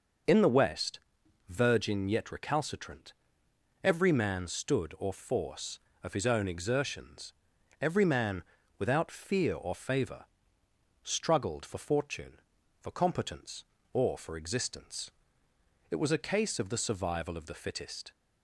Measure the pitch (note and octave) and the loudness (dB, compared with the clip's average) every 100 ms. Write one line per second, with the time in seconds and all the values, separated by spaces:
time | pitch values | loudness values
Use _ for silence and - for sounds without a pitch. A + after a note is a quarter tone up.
0 | _ _ - G#3 F3+ B2 A#2 - - - | _ _ 6 8 8 8 6 2 -8 -8
1 | _ _ _ _ - F2 A#2+ A2+ - G2+ | _ _ _ _ -12 2 4 6 2 0
2 | G2 A2 - - - D3+ - F#2+ - - | 2 0 -2 -10 -2 -2 -2 -8 -12 -16
3 | - _ _ _ _ _ _ _ F#3+ E3+ | -20 _ _ _ _ _ _ _ 2 4
4 | F#3 C#3 G#2 F#2 F2 - - C3+ D#2+ - | 4 4 2 0 -4 -8 -2 -2 -2 -6
5 | G2 - - A#2+ C#2+ C#2 - - _ _ | -6 -6 -2 -2 -2 -8 -12 -12 _ _
6 | - G2+ G#2 A2+ G2 E2+ F2 C3 C#3 - | -6 -2 2 2 0 -4 -2 -2 -2 -8
7 | - D2+ - _ _ _ _ _ D3+ F#3 | -14 -18 -18 _ _ _ _ _ 0 4
8 | F#3+ B2+ A2 F#2+ - _ _ _ G2+ D3 | 4 4 2 -2 -8 _ _ _ 0 2
9 | E3 - - G3 C#3+ D#2+ F2 F2+ - C3+ | 0 -8 -2 2 2 0 -4 -6 -2 0
10 | A#2 B1 - _ _ _ _ _ _ _ | -2 -6 -16 _ _ _ _ _ _ _
11 | - - - D#3 A2+ D2+ - G2 - D3 | -6 -4 2 2 2 -6 -10 -12 0 0
12 | C#3+ - C#2+ - _ _ _ _ - - | 0 -10 -12 -18 _ _ _ _ -12 0
13 | F3+ D#3+ - D2+ - - - _ _ B2 | 0 0 -6 -8 -14 -16 -18 _ _ 0
14 | A#2 C#2+ - D#2+ D#2+ A#2+ - - - - | 0 -2 -8 -10 -4 -4 -4 -8 -14 -14
15 | - _ _ _ _ _ _ _ _ - | -14 _ _ _ _ _ _ _ _ -2
16 | D3 D#3 - G3+ A3 - G2 A2+ - F#2+ | 0 0 0 0 0 -2 -4 -4 -2 -2
17 | F2+ E2+ E2 E2 D#2+ D#2+ - - D2 - | -2 -2 -4 -8 -10 -10 -8 -8 -10 -12
18 | - _ _ _ | -14 _ _ _